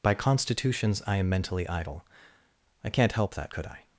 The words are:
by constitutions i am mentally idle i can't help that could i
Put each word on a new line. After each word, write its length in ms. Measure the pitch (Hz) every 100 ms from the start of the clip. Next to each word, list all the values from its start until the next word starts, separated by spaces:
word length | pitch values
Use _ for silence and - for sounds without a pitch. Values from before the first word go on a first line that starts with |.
by 120 | 104
constitutions 840 | 104 135 135 - 120 127 - 107 101
i 120 | - 98
am 120 | 92
mentally 380 | 95 - 90 87
idle 380 | 85 82 78 _ - - _ _ _ _ _
i 40 | -
can't 240 | - 113
help 220 | - 101
that 200 | - 76
could 160 | - 78
i 180 | - _